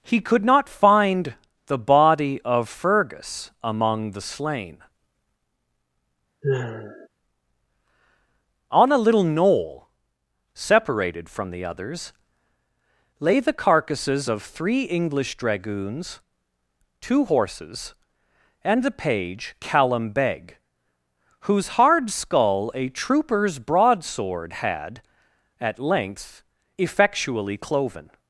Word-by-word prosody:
He 235 - +1
could 230 +3 +1
not 270 +4 +5
find 200 -3 +4 0.3
the 140 - -2
body 145 +2 +4
of 120 -2 0
Fergus 195 - -2
among 110 -1 -2
the 100 0 -12
slain. 130 - -7 3.9
On 245 +5 +6
a 285 - +5
little 225 -4 +4
knoll, 180 - +1 0.7
separated 90 - +1
from 95 -4 -8
the 90 +1 -10
others, 145 - -10 1.1
lay - - +3
the 310 +2 0
carcasses 145 - +1
of 110 -3 -3
three 225 +11 -2
English 165 - -3
dragoons, 105 - -6 0.8
two 280 +3 +1
horses, - - -3 0.7
and 220 +6 +1
the 280 - 0
page 95 - -5
Callum 125 -6 +1
Beg, 135 +4 -3 0.8
whose 200 +2 -2
hard 270 -3 +6
skull 100 - 0
a 130 0 -4
trooper's 210 - -1
broadsword 145 - 0
had, - - -6 0.6
at - - -4
length, 100 0 -4 0.4
effectually 175 - 0
cloven. 120 - -4
150 Hz, 95 wpm, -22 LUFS, -, 3.9 s, On